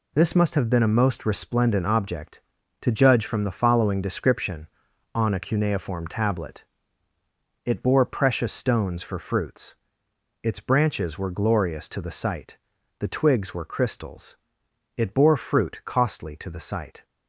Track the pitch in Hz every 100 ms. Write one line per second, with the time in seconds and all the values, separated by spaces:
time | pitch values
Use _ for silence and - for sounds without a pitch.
0 | _ 147 170 175 175 151 117 120 113 110
1 | 131 - 110 101 - 120 120 101 87 110
2 | 101 80 73 - _ _ _ _ - 110
3 | 135 123 - 107 101 - 120 120 107 98
4 | 92 - 131 123 - 82 78 _ _ _
5 | _ 113 110 95 - 107 104 101 - 87
6 | 82 - 107 87 71 - _ _ _ _
7 | _ _ _ _ _ _ - 117 127 135
8 | 123 - 135 - 113 - - 120 95 87
9 | - 90 - 113 78 - - - _ _
10 | _ _ _ _ 117 - - 139 156 -
11 | 87 76 95 92 107 113 92 78 - -
12 | 78 - 107 85 - - _ _ _ _
13 | 101 - 156 123 95 90 80 - 123 -
14 | 69 71 - - _ _ _ _ _ -
15 | 104 - 151 147 - 139 87 - - 127
16 | 120 - 78 76 95 87 - 92 73 -
17 | _ _